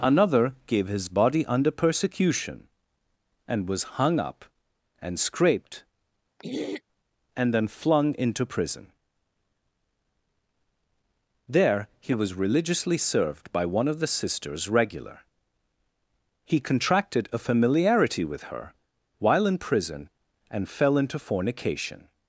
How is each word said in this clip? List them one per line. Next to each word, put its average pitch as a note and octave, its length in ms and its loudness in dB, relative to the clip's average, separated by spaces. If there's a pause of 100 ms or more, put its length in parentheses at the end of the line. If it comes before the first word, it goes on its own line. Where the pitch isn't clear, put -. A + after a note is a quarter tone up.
Another C3+ 540 4 (100)
gave G2+ 220 2
his G2 220 -4
body A#2+ 360 2
under C3 240 2
persecution, E3 960 0 (800)
and G2+ 220 -2
was F#2+ 320 -4
hung D#3 180 2
up, C#2+ 260 -8 (560)
and F2 180 -6
scraped, - 640 0 (1500)
and B2 200 0
then A2 120 2
flung D3 500 0
into B2 280 -2
prison. - 480 -6 (2500)
There A#2+ 400 2 (100)
he - 160 -4
was G#2 200 -2
religiously D#3+ 640 0
served - 560 -2
by F2 100 0
one G2+ 240 0
of D#3 120 -4
the D#3+ 60 -2
sisters E2+ 640 -6
regular. G2 520 -2 (1200)
He D#3+ 160 0
contracted C3+ 720 0
a A#2 60 -6
familiarity C3 880 2
with D2 180 -10
her, - 300 -12 (440)
while D3 280 4
in F#3+ 100 0
prison, D#2+ 540 -4 (400)
and G2+ 180 -4
fell C#3+ 300 2
into C#3 200 -2
fornication. - 920 -4 (180)